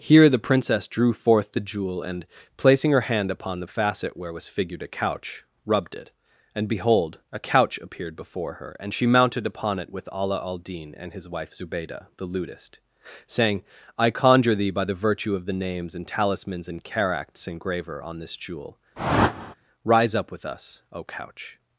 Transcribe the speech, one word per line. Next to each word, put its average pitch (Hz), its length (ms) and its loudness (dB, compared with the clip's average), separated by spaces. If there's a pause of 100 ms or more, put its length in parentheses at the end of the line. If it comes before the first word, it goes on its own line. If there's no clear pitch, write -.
Here 156 260 10
the 127 100 4
Princess 120 480 0
drew 117 260 2
forth 110 380 4
the - 80 -2
jewel 98 420 -4
and, 87 240 -6 (320)
placing 135 320 6
her 135 120 4
hand 107 280 -2
upon 92 300 -6
the 90 80 -8
facet - 500 -4
where 85 160 -8
was 82 140 -10
figured 87 340 -4
a - 60 -10
couch, - 580 -6 (180)
rubbed 104 300 0
it; - 180 -14 (440)
and 107 120 -2
behold, 98 520 2 (120)
a - 60 -12
couch - 400 2
appeared - 380 -12
before 82 380 -8
her - 260 -14
and 101 160 -8
she 120 100 0
mounted 123 400 4
upon 104 320 -2
it 87 140 -8
with 95 200 -10
Ala 98 280 -2
al 92 180 -6
Din 82 400 -12
and 87 160 -12
his 90 160 -14
wife 82 220 -8
Zubaydah, 82 560 -10 (100)
the 95 100 -8
lutist, 87 520 -8 (480)
saying, 104 340 2 (340)
"I 117 140 4
conjure 127 460 6
thee 98 160 0
by 95 140 -2
the 95 100 -2
virtue 101 400 0
of 90 100 -6
the 95 80 -4
names 90 400 -4
and 87 140 -8
talismans 95 600 -2
and 85 160 -10
characts 90 640 -4
engraver 85 540 -6
on 82 160 -10
this 82 180 -10
jewel, - 440 -12 (1040)
rise 113 300 4
up 104 180 -2
with - 140 -14
us, - 460 -12
O 87 140 -10
Couch!" - 520 -14 (220)